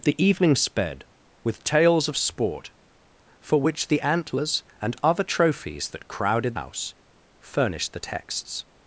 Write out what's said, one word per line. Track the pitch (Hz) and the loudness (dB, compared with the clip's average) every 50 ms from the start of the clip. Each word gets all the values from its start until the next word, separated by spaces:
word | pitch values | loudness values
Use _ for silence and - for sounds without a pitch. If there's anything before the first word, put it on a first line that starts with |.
| - | 2
The | 151 139 - 190 | 0 2 4 4
evening | 196 190 - 185 160 139 | 4 4 4 4 4 4
sped | - - - _ 110 95 80 69 67 - _ _ _ _ _ _ _ _ | 4 2 -2 _ -2 -2 -2 -4 -10 -16 _ _ _ _ _ _ _ _
with | 117 110 - - | -4 -4 -2 -4
tales | - 156 151 165 170 170 160 143 | 0 2 4 6 6 4 4 0
of | - 139 | -2 -4
sport, | - - - - - 120 95 76 71 - - _ _ _ _ _ _ _ _ _ _ _ _ _ _ | -4 -4 -4 -2 -2 -2 -2 -2 -6 -12 -16 _ _ _ _ _ _ _ _ _ _ _ _ _ _
for | - - 156 147 | -2 0 0 2
which | 139 160 151 - - | 2 0 0 -2 -2
the | - 151 147 | 0 0 0
antlers, | - 143 160 175 160 - - 131 151 - - - - - - - | 2 0 0 0 -2 -4 -4 -4 -2 -2 -4 -6 -6 -10 -10 -6
and | - 117 120 - | -4 -4 -4 0
other | - 156 170 185 | 2 2 2 2
trophies | 190 - - - 170 165 143 - - 85 73 71 - - | -2 -2 2 2 4 2 2 -2 -8 -10 -8 -8 -10 -10
that | - - - _ | -10 -14 -14 _
crowded | - - 104 101 110 117 117 123 117 | -6 -2 0 2 2 2 0 -2 -4
house | 90 67 65 - - - - - _ _ _ _ _ _ _ _ _ | -6 -10 -8 -10 -10 -10 -10 -12 _ _ _ _ _ _ _ _ _
furnished | - - - - 131 104 85 76 - - - | -20 -4 0 0 0 0 0 -4 -6 -8 -8
the | - | -10
texts. | - - - - - - - - - - - - - _ _ _ _ | -8 -8 -8 -8 -8 -8 -10 -10 -10 -10 -12 -12 -14 _ _ _ _